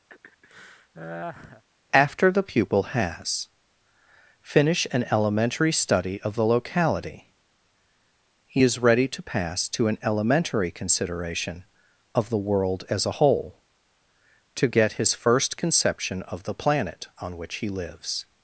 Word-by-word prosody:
After 145 +7 +5
the 195 +1 +1
pupil 100 - +1
has - - -3 0.9
finish 155 +3 +2
an 125 -2 0
elementary 110 +8 +1
study 95 - +1
of 105 -1 -5
the 115 - 0
locality, 120 +8 -1 1.1
he 135 - +2
is 125 -1 +4
ready 120 +2 +4
to 160 - -9
pass 90 - -3
to 120 -3 0
an 110 - -2
elementary 110 - 0
consideration 85 -1 -2 0.5
of 120 -2 -1
the 110 - 0
world 95 -2 -1
as - - 0
a - - -1
whole, - - +1 0.9
to 140 - +1
get 110 -2 +3
his 110 -3 +3
first 120 +3 +2
conception 125 - +1
of 90 +1 -11
the - - -6
planet 145 -1 -2
on 90 0 -9
which 85 0 -9
he 110 - -6
lives. 85 -4 -6
110 Hz, 125 wpm, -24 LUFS, 95-130 Hz, 1.1 s, After